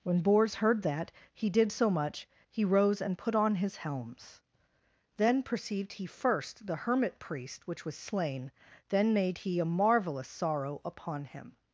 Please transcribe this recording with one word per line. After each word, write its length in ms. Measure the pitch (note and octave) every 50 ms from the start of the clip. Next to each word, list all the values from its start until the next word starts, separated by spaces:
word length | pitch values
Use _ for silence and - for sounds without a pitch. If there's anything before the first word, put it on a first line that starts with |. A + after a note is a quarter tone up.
| _
When 180 | F#3 F3 F3
Bors 340 | D#3+ G3 G3+ G#3 A3 G#3+ -
heard 260 | - G#3+ G#3+ A#3 A3 F#3+
that, 280 | D#3+ C#3+ D3+ E3+ - _ - - _ _
he 160 | - A3 G#3
did 220 | E3+ A3+ A3+ G#3+
so 200 | - - B3 G#3+
much, 380 | F#3 D#3 D3 D3 - - - _ _ _ _ _
he 140 | _ A3+ G#3+
rose 380 | F#3 F#3+ G3 G3+ G3+ G#3 G3+
and 160 | - G3 F#3 -
put 180 | - A#3 A3
on 200 | A3 G#3+ G#3+ G#3+
his 220 | F3 G3 G3 - -
helms. 640 | - D#3 C#3+ C3 A#2 A2+ - - - - - - _ _ _ _ _ _ _ _ _ _ _ _ _ _ _ -
Then 240 | G#3+ A#3 B3 C4+
perceived 520 | B3+ - B3 G3+ - - G#3+ G3 G3 G3 -
he 120 | - F#3+
first 600 | F3 - - - B3+ G#3+ D3+ - - - - G#3+
the 100 | G3 E3
hermit 440 | - - A#3 B3 C4 B3+ F#3+ - _
priest 480 | - - E3 C3+ B2 C#3 - - _ -
which 160 | E3+ - -
was 120 | E3 C#3+
slain, 560 | - - - - G3 E3+ D3 C3+ C3 B2+ C3 _ _ - - - - _ _
then 240 | - G3 G#3 A3+
made 260 | A3 G#3 F#3+ F3+ F3+ -
he 220 | - G3 F3+ F3
a 60 | E3
marvellous 600 | E3 E3+ F3+ G3+ A3 A#3 A#3 F#3+ F3 C#3+ C3+ C3 -
sorrow 520 | - - F3+ D#3+ D#3 C#3+ C3+ C#3 D3 - _
upon 420 | F3 - - - F3 D3+ C#3+ C#3+
him. 300 | C3 - C#3+ - B2 A#2+ _ _ _